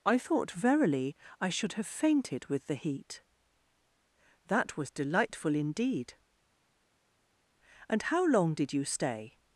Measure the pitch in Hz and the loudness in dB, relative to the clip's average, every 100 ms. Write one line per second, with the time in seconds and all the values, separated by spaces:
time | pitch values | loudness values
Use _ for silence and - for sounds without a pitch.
0 | 196 247 - 320 - 175 240 294 226 139 | 4 2 2 0 0 0 2 4 4 2
1 | 131 - - - 180 - 208 - - - | -2 -8 -20 -6 -4 -2 -4 -4 -8 0
2 | 311 294 - 127 - 139 - 143 160 139 | 2 2 2 -6 -2 -4 -2 -4 -2 -4
3 | - - _ _ _ _ _ _ _ _ | -8 -18 _ _ _ _ _ _ _ _
4 | _ _ _ _ - 214 - - 139 - | _ _ _ _ -2 0 0 -6 -8 -4
5 | 139 180 240 - 160 147 151 151 254 180 | 0 0 0 -2 0 0 0 0 -2 -2
6 | 120 - _ _ _ _ _ _ _ _ | -6 -14 _ _ _ _ _ _ _ _
7 | _ _ _ _ _ _ _ - - 220 | _ _ _ _ _ _ _ -20 -4 -2
8 | - 330 359 233 165 156 143 139 135 - | 0 2 4 4 4 0 -2 -2 -2 -2
9 | 151 110 110 _ _ | -4 -4 -10 _ _